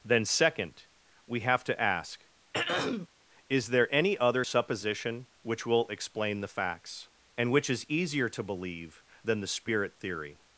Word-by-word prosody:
Then, 115 -3 +4
second, - - +2 0.4
we 120 0 -3
have 125 +1 +3
to - - -1
ask, - - 0 1.2
Is 135 -4 +2
there 120 0 +4
any 190 +8 +5
other 125 +1 +4
supposition 120 0 -1
which 115 0 -4
will 115 0 +3
explain 105 0 -3
the 100 - -5
facts, - - -5 0.3
and 120 0 +1
which 145 +3 +4
is 120 -1 -2
easier 150 -6 +1
to 115 - -6
believe 90 -5 -8 0.2
than 110 -2 +1
the 95 - -6
spirit - - -1
theory? 75 -1 -7
115 Hz, 150 wpm, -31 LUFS, 105-125 Hz, 1.2 s, any